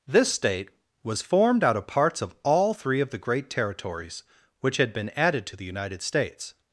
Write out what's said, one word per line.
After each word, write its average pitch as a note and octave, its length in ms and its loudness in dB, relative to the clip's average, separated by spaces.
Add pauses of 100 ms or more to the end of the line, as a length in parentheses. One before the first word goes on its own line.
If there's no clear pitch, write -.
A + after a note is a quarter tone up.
This F#3 260 4
state G2 360 -2 (340)
was A2 180 -4
formed A3 420 4
out A#2 140 4
of G2+ 100 -4
parts D3+ 340 0
of F#2+ 220 -6
all F#3 300 4
three C3+ 300 -2
of C3 100 -2
the A#2 60 -8
great B2 320 -4
territories F2+ 720 -6 (380)
which C3+ 160 -2
had A#2+ 160 2
been G#2+ 180 -6
added D3 360 -2
to - 100 -16
the F#2+ 80 -12
United F#2+ 360 -8
States. - 540 -4 (180)